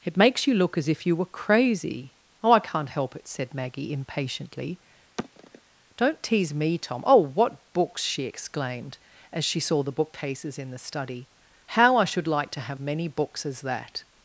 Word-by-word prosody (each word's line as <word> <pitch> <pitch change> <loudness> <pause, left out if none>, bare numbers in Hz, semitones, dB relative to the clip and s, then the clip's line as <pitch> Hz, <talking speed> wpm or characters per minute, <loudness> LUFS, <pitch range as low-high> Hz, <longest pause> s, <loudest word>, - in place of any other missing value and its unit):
"It 175 0 -6
makes 245 +7 +6
you 275 - +5
look 180 -5 +2
as 155 - -4
if 160 +2 -1
you 175 -1 +3
were 180 +1 -2
crazy." 210 - +1 0.3
"Oh, 230 +2 +8
I 230 - +10
can't 155 -10 -4
help 135 -3 -4
it," - - -15
said 130 -3 -6
Maggie, 135 +3 -6
impatiently. 140 +5 -6 1.2
"Don't 265 +7 +1
tease 190 -9 +1
me, 155 +3 0
Tom. - - -7
Oh, 265 -10 +9
what 220 - -1
books!" 175 -2 0
she 140 - -1
exclaimed, 130 -2 -7 0.3
as 160 - -3
she 150 +3 +1
saw 155 -3 +2
the 140 0 -6
bookcases 145 -2 -5
in 130 -2 -9
the 125 - -11
study. 130 -1 -8 0.4
"How 240 +2 +7
I 220 - +6
should 180 -2 -2
like 145 -3 0
to 145 - -7
have 135 +2 -8
many 145 +4 -4
books 150 0 -4
as 135 -5 -7
that!" - - -6
150 Hz, 185 wpm, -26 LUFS, 135-180 Hz, 1.2 s, I